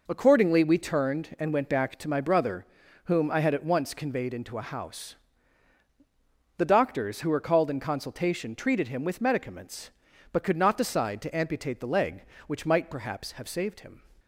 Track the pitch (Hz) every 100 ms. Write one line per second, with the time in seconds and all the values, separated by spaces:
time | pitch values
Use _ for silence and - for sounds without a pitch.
0 | - 170 254 277 185 165 156 170 - 156
1 | 135 147 156 - 156 147 139 135 131 -
2 | 151 143 139 185 120 92 - _ _ -
3 | - 170 151 151 156 143 156 170 135 -
4 | 151 127 123 120 120 117 - 131 85 -
5 | - - _ _ _ _ _ _ _ _
6 | _ _ _ _ _ - 170 208 254 -
7 | 101 - 165 151 - 165 151 139 151 143
8 | 135 - 175 175 117 110 262 247 127 131
9 | 156 180 247 233 - 131 190 - - _
10 | _ _ - 170 - 165 190 220 247 156
11 | 110 104 147 160 160 151 151 117 123 185
12 | 107 92 - - - 147 151 165 165 135
13 | 110 98 - - 135 175 202 - 92 90
14 | - -